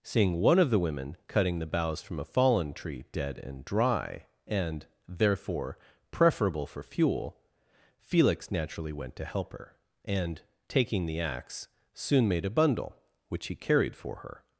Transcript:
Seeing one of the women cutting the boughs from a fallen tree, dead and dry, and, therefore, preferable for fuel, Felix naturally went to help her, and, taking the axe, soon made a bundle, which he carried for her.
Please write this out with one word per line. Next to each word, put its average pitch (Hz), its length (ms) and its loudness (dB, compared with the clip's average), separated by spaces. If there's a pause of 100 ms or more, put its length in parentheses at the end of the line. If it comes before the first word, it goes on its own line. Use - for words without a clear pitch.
Seeing 95 320 2
one 123 240 4
of 156 120 4
the 107 80 4
women 76 380 -2 (100)
cutting 90 320 0
the 80 60 -2
boughs 80 360 -2
from 82 180 -8
a 76 60 -4
fallen 110 480 2
tree, 69 380 -8
dead 71 260 -4
and 67 260 -10
dry, 98 640 0 (220)
and, 85 380 -2 (220)
therefore, 90 680 0 (320)
preferable 95 560 2
for - 180 -12
fuel, 98 540 -2 (640)
Felix 139 520 2
naturally 80 400 -2
went 69 240 -8
to - 100 -6
help 92 280 -4
her, - 240 -14 (260)
and, 90 380 -2 (260)
taking 110 380 2
the 80 140 -2
axe, - 480 -8 (260)
soon 127 340 2
made 87 180 2
a 95 40 -2
bundle, 143 460 0 (340)
which - 180 -6
he 80 80 -6
carried 127 400 0
for 58 220 -8
her. - 280 -16 (140)